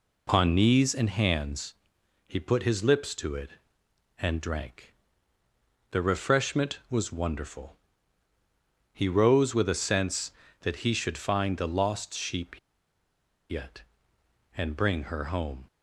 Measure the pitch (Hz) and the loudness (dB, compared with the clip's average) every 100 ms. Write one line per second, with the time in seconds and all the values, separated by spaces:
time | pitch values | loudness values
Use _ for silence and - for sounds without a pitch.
0 | _ _ - 98 87 87 110 127 135 - | _ _ 2 4 6 6 6 6 2 0
1 | 110 95 101 80 71 71 - _ _ _ | -2 2 2 0 -2 -8 -10 _ _ _
2 | _ _ _ 92 - 127 120 104 113 143 | _ _ _ -8 0 0 0 0 2 2
3 | - - 78 71 69 - _ _ _ _ | 0 -8 -6 -8 -10 -18 _ _ _ _
4 | _ - 90 82 85 78 64 - - _ | _ -4 -2 -2 -4 -6 -6 -16 -20 _
5 | _ _ _ _ _ _ _ _ _ 92 | _ _ _ _ _ _ _ _ _ 0
6 | 90 92 - 135 - 143 143 - _ 123 | 0 0 2 2 2 -2 -2 -6 _ -4
7 | 101 85 85 76 73 - 67 _ _ _ | -4 -4 -4 -4 -8 -12 -16 _ _ _
8 | _ _ _ _ _ _ _ _ _ - | _ _ _ _ _ _ _ _ _ -2
9 | 98 90 113 135 135 117 98 87 - 98 | 2 6 6 6 4 2 0 0 0 0
10 | 95 - - _ - _ 95 - 120 110 | 0 -4 -8 _ -20 _ -6 -2 -2 -2
11 | - 78 - 101 98 90 85 90 98 104 | -4 -4 -2 0 0 -2 -2 0 0 -2
12 | - - - 90 82 - _ _ _ _ | -8 -8 -6 -6 -6 -14 _ _ _ _
13 | _ _ _ _ _ 78 67 - - _ | _ _ _ _ _ -8 -8 -18 -20 _
14 | _ _ _ _ _ - 82 76 104 85 | _ _ _ _ _ -6 -6 0 0 0
15 | 73 80 71 90 76 67 67 _ | -4 -8 -4 -4 -4 -8 -16 _